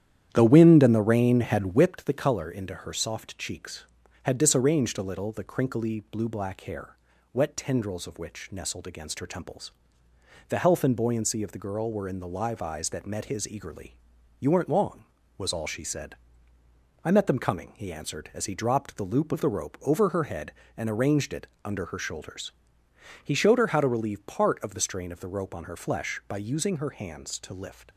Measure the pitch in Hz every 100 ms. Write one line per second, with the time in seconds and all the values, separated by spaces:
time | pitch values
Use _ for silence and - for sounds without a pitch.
0 | _ _ _ - 117 151 170 160 127 110
1 | 104 117 120 123 113 107 95 101 180 -
2 | - - 143 107 80 101 95 85 - -
3 | 113 110 - - - 82 - - - _
4 | _ _ - 127 151 135 131 160 113 -
5 | 95 90 104 107 95 - 131 120 113 110
6 | - 107 113 107 95 95 - 76 - _
7 | _ _ _ 117 151 - - 127 104 90
8 | - - 82 - - 95 - 92 90 82
9 | 76 - 90 92 80 - - _ _ _
10 | _ _ _ - _ 117 175 170 139 120
11 | 117 117 107 110 101 95 98 104 113 107
12 | 98 95 90 92 117 110 82 78 - 90
13 | 98 107 - 113 - 104 87 - - _
14 | _ _ _ _ 131 180 147 165 214 -
15 | - _ _ - 95 85 76 - 78 -
16 | 73 - _ _ _ _ _ _ _ _
17 | 160 202 196 135 - 92 - - 98 78
18 | 78 80 - - 95 90 113 135 - -
19 | 95 120 - - 156 101 76 - 131 156
20 | 202 175 147 80 76 - - - 110 107
21 | 135 151 - 73 - _ 101 98 87 92
22 | - 80 - - - _ _ _ _ _
23 | - - - 143 196 254 226 151 139 120
24 | 110 101 - - 208 - 110 98 - 95
25 | 90 87 92 98 95 87 78 82 - 107
26 | - - _ 101 104 151 202 165 139 -
27 | 92 73 67 - - 92 95 - -